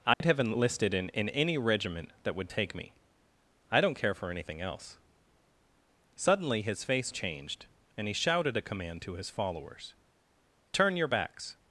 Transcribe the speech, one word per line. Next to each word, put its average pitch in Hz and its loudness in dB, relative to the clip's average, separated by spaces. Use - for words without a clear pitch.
"I'd 120 4
have 160 6
enlisted 113 2
in 92 0
in 107 -2
any 160 0
regiment 107 0
that 92 -2
would 92 -4
take - -2
me. - -10
I 120 6
don't 170 2
care 104 2
for 90 -6
anything 85 -8
else." - -8
Suddenly 165 2
his 101 -4
face 131 0
changed, - -8
and 107 -4
he 104 -2
shouted 165 2
a 104 2
command 85 -6
to 92 -8
his 90 -8
followers. 87 -6
"Turn 190 4
your 165 2
backs!" - -2